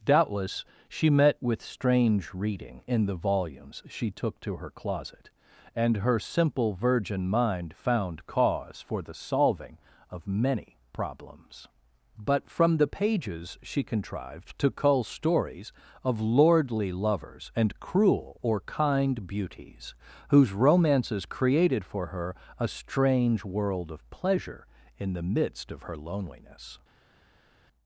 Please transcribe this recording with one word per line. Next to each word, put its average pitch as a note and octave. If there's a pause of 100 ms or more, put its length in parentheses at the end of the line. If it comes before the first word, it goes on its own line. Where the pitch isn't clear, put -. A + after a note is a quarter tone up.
Doubtless G#2 (240)
she -
met C#3+
with A#2+
strange A#2+
reading F#2
in A#2
the G2
volumes E2+
she -
took -
to G2
her D2+
closet, - (460)
and A#2
her A2
simple C3
virgin G2+
mind F#2+
found G2
cause F#2+
for G2+
the D#2+
solving B2+ (320)
of F2+
many A2 (120)
problems; D2 (500)
but C3+
from E3
the D3
pages C#3+
she -
contrived D#2+
to C#3+
cull C#3
stories G2+ (320)
of A#2+
lordly A#2
lovers G2
and A2+
cruel -
or A2
kind C#3
beauties, - (340)
whose C3+
romances C3+
created C3+
for F#2
her F2+ (200)
a A#2+
strange B2+
world F#2+
of -
pleasure - (320)
in G2
the F2
midst G#2+
of D2
her E2
loneliness. E2 (1080)